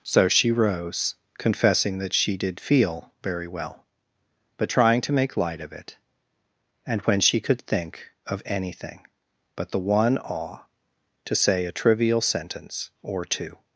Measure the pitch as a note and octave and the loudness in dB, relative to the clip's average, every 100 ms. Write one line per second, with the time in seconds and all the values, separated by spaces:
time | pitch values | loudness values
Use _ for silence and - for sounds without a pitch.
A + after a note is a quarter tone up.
0 | - A2 F#2+ - A#2 A#2 G#2+ F2+ E2+ - | 2 2 4 2 2 2 2 0 -6 -6
1 | - - _ - A2+ G#2 G#2+ F#2+ G#2 F#2+ | -6 -8 _ -2 -2 4 4 4 0 -4
2 | F#2+ - - F#2+ F#2+ F2+ - C#3+ F#2+ E2 | -2 -2 -2 -2 -4 -6 2 4 4 0
3 | - _ G2 F2 F2 F2 D#2 D#2 _ _ | -12 _ -6 -6 -6 -8 -8 -12 _ _
4 | _ _ _ _ _ - G#2+ - A2+ A#2+ | _ _ _ _ _ -4 0 4 4 4
5 | - C#3+ C3 - E2+ E2 D#2 D#2 - - | 2 0 0 0 -2 -4 -10 -14 -16 -20
6 | _ _ _ _ _ _ _ _ - A2 | _ _ _ _ _ _ _ _ -4 -2
7 | G#2+ G2+ - A2+ - B2 - F#2 E2 - | 2 2 2 0 0 0 0 -4 -4 -14
8 | - _ - G2+ - G2 F#2 F2 - - | -20 _ -8 -8 -4 -4 -4 -8 -14 -14
9 | _ _ _ _ _ - F#2 G2+ F#2 G#2 | _ _ _ _ _ -10 -4 -2 2 4
10 | A2+ C3+ - E2 D#2+ F#2 - _ _ _ | 4 2 -2 -6 -6 -12 -20 _ _ _
11 | _ _ - A#2 - F#2 F2+ - A#2 A2 | _ _ -6 0 2 2 -2 2 2 4
12 | A2+ A#2 - F2+ D#2+ - E2 - - _ | 4 2 0 -4 -6 -12 -12 -12 -12 _
13 | - F#2+ F2 - E2+ - _ | -6 -6 -4 -6 -6 -12 _